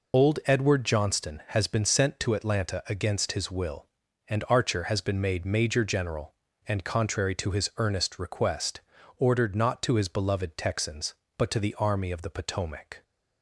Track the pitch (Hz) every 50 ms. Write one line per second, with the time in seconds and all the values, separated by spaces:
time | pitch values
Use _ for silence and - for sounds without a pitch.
0 | _ _ - 127 139 151 156 - - - 135 131 135 143 147 139 117 - 120 107
1 | 104 101 - - - 80 76 76 - - - 113 104 - - 110 104 - - -
2 | 139 147 156 _ - 123 110 101 - 107 104 101 92 - - 90 - - 110 92
3 | - 107 104 98 - - - 104 92 - 92 92 90 80 71 - - _ _ _
4 | _ _ _ _ _ - 107 104 - - 123 127 120 - - 90 85 - 113 104
5 | - - 98 98 98 98 92 90 82 95 101 110 117 113 - 123 113 101 - 98
6 | 90 85 80 76 73 - _ _ _ _ _ _ _ - 107 95 - - - 120
7 | 113 104 - - 98 95 95 - - 101 92 101 92 - _ - 113 104 101 92
8 | - - - - 90 - - - 117 98 80 76 - - - - _ _ _ -
9 | - - _ _ 131 123 123 120 120 104 92 107 113 123 123 - - - 127 107
10 | 101 92 _ 104 98 98 98 92 92 82 _ - - 98 - - - 82 76 76
11 | - - - _ _ _ _ - 120 - - 113 101 104 - - 107 107 101 98
12 | 95 90 90 85 80 80 _ - 85 - - 104 90 80 73 - - _ - -
13 | _ _ _ _ _ _ _ _